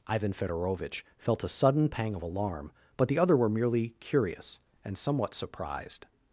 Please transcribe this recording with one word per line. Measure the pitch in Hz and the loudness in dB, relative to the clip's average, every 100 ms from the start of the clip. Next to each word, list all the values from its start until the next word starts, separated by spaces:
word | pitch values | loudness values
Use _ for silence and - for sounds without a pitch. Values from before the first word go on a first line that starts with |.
| - | -2
Ivan | 110 104 | -2 -2
Fedorovitch | 98 95 85 90 92 73 - - _ | -2 -2 -2 -2 -2 -6 -8 -14 _
felt | - 110 | -2 0
a | 90 | 0
sudden | - 135 143 151 | 4 4 4 2
pang | - 110 | 0 -2
of | 98 | -4
alarm, | 85 92 104 78 73 _ _ - | -4 -2 -2 -4 -10 _ _ 0
but | 131 | 2
the | 139 | 4
other | 180 143 | 4 6
were | 113 | 4
merely | 110 120 117 117 _ | 2 2 0 -2 _
curious, | - 147 95 - - - _ _ | 0 2 2 -4 -10 -10 _ _
and | 107 95 | -8 -2
somewhat | - 143 104 | 0 0 0
surprised. | - 95 - 78 69 - - - _ _ | -2 -6 -8 -6 -6 -4 -6 -6 _ _